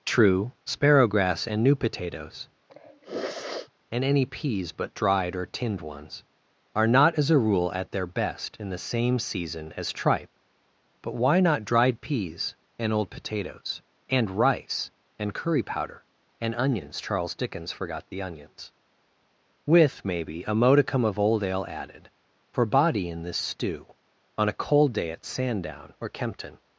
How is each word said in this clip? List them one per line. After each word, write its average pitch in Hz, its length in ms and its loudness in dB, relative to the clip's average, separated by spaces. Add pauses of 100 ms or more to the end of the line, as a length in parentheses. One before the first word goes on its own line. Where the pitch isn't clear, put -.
True, 104 480 4 (120)
sparrowgrass 107 800 4
and 107 160 0
new 139 120 6
potatoes, 80 760 -6 (1400)
and 123 120 -2
any 139 220 4
peas 98 460 -4
but - 220 -8
dried 95 420 2
or 90 100 -2
tinned 107 360 -4
ones 73 420 -12 (520)
are 110 120 4
not 139 300 6
as 143 120 0
a 156 80 6
rule 95 360 4
at 92 180 -6
their 95 140 -2
best 87 540 -4
in 101 100 -6
the 90 80 -6
same 120 420 0
season 80 560 -8
as 90 160 -6
tripe; 95 380 -2 (720)
but 120 120 -8
why 135 280 2
not 147 240 2
dried 120 340 4
peas, 95 560 -4 (220)
and 110 160 0
old 107 160 0
potatoes, - 720 -8 (260)
and 123 220 2
rice, 110 600 0 (280)
and 104 160 -4
curry 160 280 0
powder, - 440 -6 (340)
and 113 160 -4
onions 117 460 -2
Charles 87 340 -4
Dickens 82 380 -8
forgot 82 360 -8
the 95 120 -8
onions 80 500 -12 (960)
with, 160 400 4
maybe, 85 420 -4
a 107 80 0
modicum 127 480 4
of 104 160 0
old 107 240 2
ale 95 240 -2
added, 78 420 -12 (440)
for 120 120 2
"body" 120 440 2
in 82 140 -6
this 85 140 -6
stew, - 500 -6 (500)
on 107 100 2
a - 160 -4
cold 147 300 4
day 87 180 -2
at - 140 -12
Sandown 85 720 -6
or 113 80 -8
Kempton? 101 520 -8 (180)